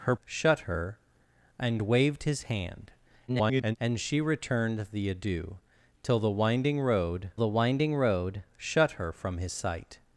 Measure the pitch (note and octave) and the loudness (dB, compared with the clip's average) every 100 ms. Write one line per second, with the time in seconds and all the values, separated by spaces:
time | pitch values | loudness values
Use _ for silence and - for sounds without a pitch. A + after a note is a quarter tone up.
0 | - B2 - - D#3+ D3+ - E2 F2 G#2+ | 0 -2 -4 0 2 2 0 -4 -4 -8
1 | _ _ _ _ _ - B2 A2+ G#2 A#2+ | _ _ _ _ _ -6 -2 0 2 4
2 | C#3+ C#3+ D3+ D3 - G#2+ F2 - - - | 4 2 -2 -4 -4 -4 -4 -10 -18 -20
3 | _ _ - B2 G#2+ C3 A#2 A2+ A#2 A#2 | _ _ -4 2 2 2 0 0 -2 -2
4 | - D3 D#3 D#3 - A#2+ A2+ A2 G2 G#2 | -2 -2 0 -2 0 0 0 -2 -4 -2
5 | G2+ F#2 G#2 E2+ F2 F#2 _ _ _ _ | -2 -2 -2 -2 -4 -12 _ _ _ _
6 | - A#2 G#2 G2+ A2 B2 C#3 D3 C3 G#2 | 0 2 2 2 2 2 2 0 2 2
7 | E2+ F2+ F#2+ - A2+ A2 A#2 C3+ D3+ D3 | 2 -2 -6 -2 0 2 2 2 2 2
8 | B2 F#2 F#2 G2 - _ - D#3+ D#3 - | 2 2 0 -6 -14 _ -2 2 2 0
9 | E2+ - G2 F2 F2+ - G2 E2 - - | -8 -6 -6 -4 -6 -6 -6 -6 -12 -20
10 | _ | _